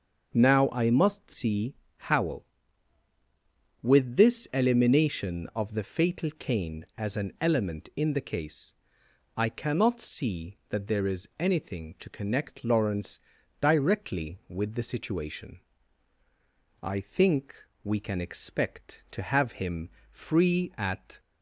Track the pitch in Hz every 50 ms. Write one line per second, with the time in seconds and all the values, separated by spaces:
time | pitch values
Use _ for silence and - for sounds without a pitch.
0 | _ _ _ _ _ _ - 117 120 131 135 135 139 - - 123 117 117 120 135
1 | 180 202 - - _ - - - - 110 104 104 107 131 - _ _ _ _ _
2 | - - 151 139 101 80 69 - _ _ _ _ _ _ _ _ _ _ _ _
3 | _ _ _ _ _ _ _ _ _ _ _ _ _ _ _ _ - 117 135 143
4 | 131 123 120 147 214 240 233 - - - - 135 127 127 123 123 123 120 127 151
5 | 160 143 - - - 92 87 85 85 - _ 113 107 107 104 107 101 - - -
6 | 165 180 180 - - 151 151 _ - - 127 104 87 80 78 80 80 _ _ -
7 | 107 107 - 110 101 95 - _ 156 170 160 127 101 90 80 80 - - _ -
8 | 151 156 143 139 - - - 90 78 76 - - - - _ _ _ _ _ _
9 | _ _ _ _ _ _ _ - 113 117 - - - 151 147 170 208 240 240 240
10 | - - - - - 113 92 82 82 90 - _ _ _ - 104 101 104 107 104
11 | 95 98 95 90 - - _ - 165 190 185 156 - - 98 82 80 78 85 _
12 | - - - - 104 101 113 135 156 - _ - - 117 117 113 107 107 104 104
13 | 104 - - - _ _ _ _ _ _ _ _ - 147 165 151 135 156 208 -
14 | _ - 98 87 78 78 87 - _ - 92 92 104 107 110 120 110 - - 110
15 | - - 104 87 76 76 - - - - 87 87 _ _ _ _ _ _ _ _
16 | _ _ _ _ _ _ _ _ _ _ _ _ _ _ _ _ - 95 98 101
17 | - _ - - 185 196 160 135 - - - - - _ _ _ _ 101 104 104
18 | - - 101 90 87 - - - - - _ - 127 - _ - _ - - -
19 | _ _ - - 101 - 135 139 139 117 - - 98 90 85 82 80 - - -
20 | _ _ _ - - - 156 165 180 180 175 180 180 175 - - 104 95 95 -
21 | _ - - - _ _ _ _